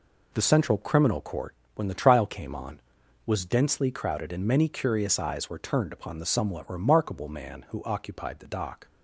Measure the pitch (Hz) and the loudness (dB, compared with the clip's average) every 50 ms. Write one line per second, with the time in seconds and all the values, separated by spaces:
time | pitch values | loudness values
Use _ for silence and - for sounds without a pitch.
0 | _ _ _ _ _ _ _ 113 - - 151 156 156 - 110 101 - - - 147 | _ _ _ _ _ _ _ -2 2 4 4 4 6 4 0 0 2 2 4 4
1 | 151 120 92 73 - - - 73 65 - _ _ _ _ _ - 107 98 92 - | 6 4 2 0 -4 -6 -6 -6 -6 -6 _ _ _ _ _ -4 -4 -4 -4 6
2 | - 135 123 120 107 - - - 85 67 69 67 65 65 - - _ _ _ _ | 8 8 8 8 4 0 -4 -10 -8 -8 -8 -8 -8 -10 -12 -14 _ _ _ _
3 | _ _ _ _ _ - 110 95 90 87 - 120 139 143 - - 139 131 127 - | _ _ _ _ _ 0 0 0 0 0 2 2 2 2 0 0 -2 -2 -2 -2
4 | - 95 78 76 73 78 87 90 95 110 127 147 160 156 - - - 127 113 107 | -4 -2 -2 -2 -4 -6 -4 -2 0 2 4 4 2 2 0 -2 0 0 2 0
5 | 104 98 - - 85 78 76 76 - - 85 80 - - - 131 104 82 - - | 0 0 0 0 0 -4 -4 -4 -6 -8 -10 -12 -6 -2 0 0 0 -2 -6 -12
6 | - - 80 80 82 - - 123 107 101 90 80 - - 92 87 95 123 156 165 | -12 -10 -8 -6 -4 -2 0 0 0 0 -4 -6 -8 -8 -6 -2 4 4 4 4
7 | - - 90 69 73 73 76 76 65 69 67 69 - - - 107 - - 107 101 | 4 0 -8 -8 -8 -8 -8 -8 -10 -10 -12 -14 -12 -10 -10 -8 -4 -4 -4 -4
8 | - - 92 - - 64 62 - - - - 95 82 67 - _ - _ _ _ | -6 -10 -12 -8 -8 -8 -8 -10 -10 -8 -6 -6 -6 -8 -10 _ -20 _ _ _